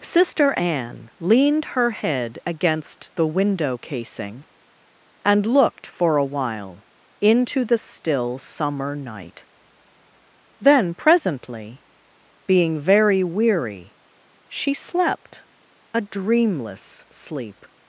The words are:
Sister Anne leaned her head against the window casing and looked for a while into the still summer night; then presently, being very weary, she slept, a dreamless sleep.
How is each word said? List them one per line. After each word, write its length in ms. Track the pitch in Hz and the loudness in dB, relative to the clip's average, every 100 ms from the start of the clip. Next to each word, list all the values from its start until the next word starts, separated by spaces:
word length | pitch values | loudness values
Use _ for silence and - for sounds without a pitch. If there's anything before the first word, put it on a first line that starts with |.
Sister 540 | - 339 370 - 285 - | 2 2 2 2 0 2
Anne 540 | 175 147 120 117 113 _ | -2 -2 -4 -10 -16 _
leaned 580 | 170 240 285 302 294 254 | 2 4 4 2 -2 -2
her 140 | 240 | -2
head 480 | 214 185 135 120 123 - | 0 -2 -2 -2 -4 -6
against 680 | 160 170 156 - - - - | 0 0 0 -6 -14 -10 -2
the 120 | 160 | 0
window 500 | 160 202 185 147 123 | 2 0 0 -2 -4
casing 680 | - 131 117 - 101 117 - _ _ _ _ _ _ _ 208 | -6 -6 -6 -8 -8 -10 -18 _ _ _ _ _ _ _ 2
and 200 | 208 208 | 2 4
looked 400 | 277 214 - - | 4 2 0 -20
for 300 | - 170 147 | -2 2 2
a 80 | |
while 640 | 139 139 127 110 98 90 _ _ _ _ | 0 -2 -4 -4 -8 -14 _ _ _ _
into 460 | 208 233 240 269 240 | 4 4 2 -2 0
the 100 | 233 | -2
still 640 | - - 170 139 123 131 | -2 -6 -2 -2 -2 -6
summer 580 | - - 147 143 139 147 | -10 -4 -4 -2 -6 -6
night; 500 | 131 107 85 - - _ _ _ _ _ _ _ _ _ _ _ | -8 -12 -14 -16 -20 _ _ _ _ _ _ _ _ _ _ _
then 360 | 214 285 180 | 4 4 2
presently, 920 | 170 - 339 185 139 - 113 107 127 _ _ _ _ _ _ - | 0 4 4 2 -6 -8 -12 -12 -16 _ _ _ _ _ _ 2
being 340 | 185 170 156 | 2 4 0
very 460 | 147 208 214 190 180 | 4 4 6 2 0
weary, 720 | 180 233 190 117 98 92 _ _ _ _ _ _ | 0 2 2 -2 -8 -16 _ _ _ _ _ _
she 260 | - - | -4 -4
slept, 720 | 277 - 349 349 - - - _ _ _ _ _ | -4 -4 -2 0 -2 -10 -16 _ _ _ _ _
a 60 | 233 | -4
dreamless 1040 | 202 202 190 233 226 165 110 98 - - - | -2 -4 2 2 2 0 -4 -10 -14 -16 -16
sleep. 560 | - - 147 113 - - _ | -16 -10 -8 -8 -14 -20 _